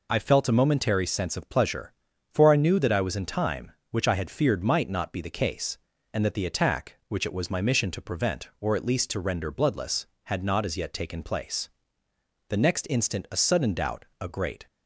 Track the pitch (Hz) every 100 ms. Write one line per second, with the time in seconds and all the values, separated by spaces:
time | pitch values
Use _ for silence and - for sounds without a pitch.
0 | _ 113 - 139 131 117 143 147 - 98
1 | 90 - 90 - - 131 104 - - _
2 | _ _ _ - 151 147 156 190 131 101
3 | 95 95 92 - 135 67 58 _ _ 117
4 | 117 95 92 - 147 95 101 160 92 92
5 | 80 - 82 - 110 - - - _ _
6 | _ 110 107 101 87 - 160 78 - _
7 | _ 98 - 92 90 92 104 135 98 -
8 | - 82 - 64 - _ 104 104 117 127
9 | - 107 90 87 80 73 143 98 65 -
10 | - _ - 95 98 98 98 80 80 -
11 | 85 82 - 87 - - - _ _ _
12 | _ _ _ _ _ 101 147 - - 123
13 | - 101 - - - 180 123 85 71 58
14 | - _ 90 90 82 52 - _